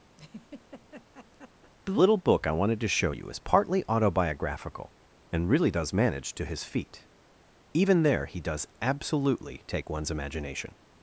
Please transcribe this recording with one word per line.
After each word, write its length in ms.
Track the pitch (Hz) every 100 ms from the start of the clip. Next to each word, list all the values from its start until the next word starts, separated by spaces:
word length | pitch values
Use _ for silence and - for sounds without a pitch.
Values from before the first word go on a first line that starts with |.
| _ - 156 208 _ 294 _ - _ 302 _ 277 - _ 269 _ - _
The 80 | -
little 240 | 190 185 214
book 300 | 135 90 78
I 60 |
wanted 260 | 78 101 110
to 80 | 113
show 240 | - 82
you 220 | 62 50
is 80 | -
partly 460 | - - - 190 -
autobiographical 1040 | 113 107 90 85 73 76 69 - - - _ _ _ _
and 160 | 82 87
really 220 | 147 151
does 240 | 85 76
manage 400 | 90 120 69 -
to 100 | -
his 180 | 76 78
feet. 440 | - - - - - _ _ _ _ _ _
Even 300 | 160 190 180
there 240 | 156 92 69
he 140 | 87
does 260 | 82 76 - _
absolutely 800 | 117 139 - 151 139 127 - 65 -
take 200 | 85 73
one's 220 | 78 76
imagination. 640 | 78 71 76 71 67 - - _ _